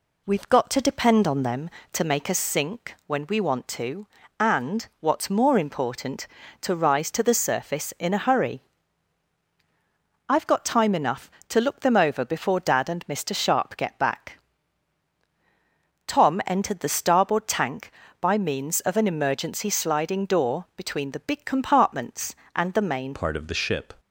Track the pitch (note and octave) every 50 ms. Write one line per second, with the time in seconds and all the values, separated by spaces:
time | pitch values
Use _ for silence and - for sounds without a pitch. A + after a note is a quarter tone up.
0 | _ _ _ _ _ G3 G3+ G3+ - _ B3+ A#3+ - - - C#4 B3 C#4+ - -
1 | - A#3+ A3+ A3 G3+ E3 C#3 C#3 C3 A#2+ A#2+ C3 D3+ E3+ - - - _ - -
2 | E3+ D#3+ C#3+ C#3+ - - F3+ - - - - E3 C#3+ D3+ A3 - _ - - _
3 | _ - D3 C#3+ D3 - G#3 A3 G3 D#3 C3 B2 - - - - B2 A#2+ C#3+ G3
4 | G#3 _ _ _ - - _ _ G#3+ A3+ F#3 C#3 B2 C#3+ F#3+ A3+ - - _ _
5 | - D#3 - - - - G3 G#3 B3 D4 C#4 G#3 D#3 C#3+ - - C3 A#2+ B2 -
6 | - C3 C#3 - - - - - - - - _ - - F3+ E3 E3 D3+ C#3 C#3+
7 | D#3+ - - - A3 A#3+ A#3 - - - A#2 A2+ - - C#3 D3+ - - - _
8 | E3+ E3+ G3+ G3 - B3+ C4 B3+ E3 A#2+ B2 C3 _ _ _ _ _ _ _ _
9 | _ _ _ _ _ _ _ _ _ _ _ _ _ _ _ _ _ _ _ _
10 | _ _ _ _ _ - C4+ D#4+ - - G3 - _ - - A#3 A3 G#3+ G3 E3
11 | C#3+ B2 B2+ - - _ _ - - _ - A3 A#3 C#4 - _ - C4 A#3 G3+
12 | E3+ D3 - - B2+ - D#3+ D#3+ - G3+ F#3 F#3 - E3 C#3 B2+ C3+ E3 F3 F3
13 | - - D3 - - - G3+ - - - D#3 B2+ - - - - C#3 - _ _
14 | C#3+ A#2+ - - _ - - _ _ _ _ _ _ _ _ _ _ _ _ _
15 | _ _ _ _ _ _ _ _ _ _ _ _ _ _ _ _ _ _ _ _
16 | _ - - - A3 D3+ D#3 G3+ - - F3+ F#3+ G3 - G#3 F3 - D3+ - -
17 | - - E3+ F#3 G3 - G#3+ G#3+ G#3+ - - - C#3+ A#2+ - - - - _ -
18 | - - _ _ - F3 G3+ A3 G3 D#3+ C#3 C3+ C3+ D#3 E3 - - F#3+ F3+ A3
19 | A3 G3 E3 D3+ D3 C#3 C#3 - - D#3+ - - - G#3 - - - E3 D3+ D3+
20 | D#3+ - F#3+ G3 G3 F#3+ F#3+ F3 C#3 A#2+ C3 F3 F3+ _ _ - - - - D3+
21 | C#3 C#3 C3 D3+ _ - D4 - _ - C4+ C4 B3+ - C#4+ C4 G#3+ - - C#3+
22 | A#2+ - _ - - - - _ - _ _ - E3+ F#3 F#3 G#3+ G#3 F3 C#3 C3
23 | C3 C3 C#3 - F2+ D#2+ D#2 D2+ D#2 D#2+ - - - - G2+ D2+ - _ - _
24 | _ _